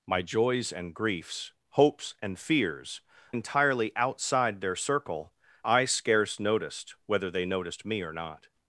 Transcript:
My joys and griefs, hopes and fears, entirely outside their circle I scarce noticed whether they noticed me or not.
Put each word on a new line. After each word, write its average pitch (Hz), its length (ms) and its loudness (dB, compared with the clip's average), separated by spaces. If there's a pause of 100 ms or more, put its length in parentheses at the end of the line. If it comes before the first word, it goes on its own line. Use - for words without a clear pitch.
My 92 140 0
joys 113 500 0
and 85 220 -8
griefs, 98 600 -4 (180)
hopes - 500 4
and 95 160 -4
fears, 87 640 -2 (280)
entirely 123 680 0
outside 120 640 0
their 101 160 -2
circle 87 560 -2 (340)
I 123 200 4
scarce 110 540 2
noticed 104 560 -2 (100)
whether 98 260 0
they 90 140 0
noticed 92 400 -4
me 104 160 -2
or 82 120 -8
not. 80 360 -10 (180)